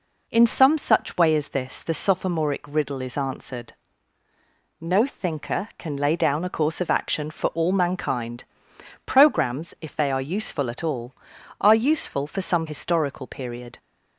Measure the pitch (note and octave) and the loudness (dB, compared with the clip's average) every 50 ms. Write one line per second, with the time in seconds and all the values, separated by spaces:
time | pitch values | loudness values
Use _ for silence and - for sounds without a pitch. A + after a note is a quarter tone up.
0 | _ _ _ _ _ _ - A3+ A#3 A3 - - C4+ C#4 D#4+ D4+ - - A#3+ - | _ _ _ _ _ _ 4 4 4 4 6 4 4 4 4 0 2 2 2 2
1 | - - - - E3+ D#3+ D#3 D3+ C#3+ - - C3+ B2+ B2+ - - - - D#3+ - | 2 -6 0 2 2 4 4 2 0 -2 -4 -4 -4 -4 -8 -8 -4 0 0 2
2 | - - F#3 - - F#3 F3 E3 D3+ D3 C#3 - - D3 C#3+ D3+ D3 - C#3+ C3 | 4 2 2 2 0 -4 -2 0 0 -2 -2 -4 -6 -2 -2 -2 -2 0 -4 -6
3 | C3 B2+ - D3+ C#3 C3+ C3 - - - C3 A#2+ A#2+ - - _ _ _ _ _ | -6 -4 -4 -2 -2 -2 -4 -6 -8 -8 -8 -8 -8 -10 -18 _ _ _ _ _
4 | _ _ _ _ _ _ _ _ _ _ _ _ _ _ _ _ E3 E3+ F3+ G3+ | _ _ _ _ _ _ _ _ _ _ _ _ _ _ _ _ -4 0 2 2
5 | B3+ C4+ - _ - E3+ D#3+ C#3+ - - B2+ C#3+ G#3+ - - - - E3 C#3+ C#3 | 2 2 -2 _ -4 -4 -4 -4 -4 -4 -4 -4 -4 -6 -14 -8 -6 -4 -2 0
6 | C#3+ D3 E3 E3 E3+ D3 C#3 D#3 F3+ F3+ - - D#3 D#3 - - E3+ - D3 - | 2 0 2 2 2 0 0 0 -4 -4 0 0 0 0 0 -2 -2 0 0 0
7 | - - - - D3 D#3 - - - - _ E3 E3 F3+ G3 F#3+ F#3 G3 F#3+ - | 0 -2 -6 -4 -4 -6 -6 -2 -2 -2 _ 0 0 2 2 2 2 0 -2 -4
8 | - D3+ C3 B2 A2+ A#2 A#2+ A#2+ - _ _ _ _ _ _ - - - - _ | -2 -4 -2 -2 -4 -6 -8 -10 -12 _ _ _ _ _ _ -20 -20 -20 -20 _
9 | _ - - C4 D4 D4+ A3+ - C#3 A#2+ B2 C#3+ E3 - - _ - D3+ - - | _ 2 6 6 6 6 6 2 0 0 -2 -6 -6 -8 -10 _ -12 -8 -2 -2
10 | D3 C#3 C3+ C3 C3+ C#3+ F3 G#3+ - - - - C3+ A#2+ B2 - - D#3+ C#3 A#2+ | 0 0 0 -2 -2 -2 -2 -2 -2 -2 -2 -2 -2 -2 -2 -2 -2 -2 -2 -2
11 | A#2 B2+ _ _ - - - - - - - _ - G#3 A3 A3+ A3 C#4+ D#4 - | -6 -10 _ _ -20 -20 -20 -20 -20 -20 -8 _ 4 6 6 6 4 2 2 0
12 | - - - C#3 C#3+ - - G3 F#3 - F#3 E3 E3 D#3 D3+ - - - F3 E3 | -2 -2 -2 -4 -4 -2 -4 -4 -2 0 0 0 0 -4 -6 -8 -2 0 0 0
13 | D3+ C#3 - - C3+ - - - C3 A#2+ A#2+ B2 B2 A#2+ - - _ _ _ _ | 0 -2 -4 -8 -12 -10 -8 -8 -8 -6 -6 -8 -10 -12 -14 -18 _ _ _ _
14 | _ _ _ | _ _ _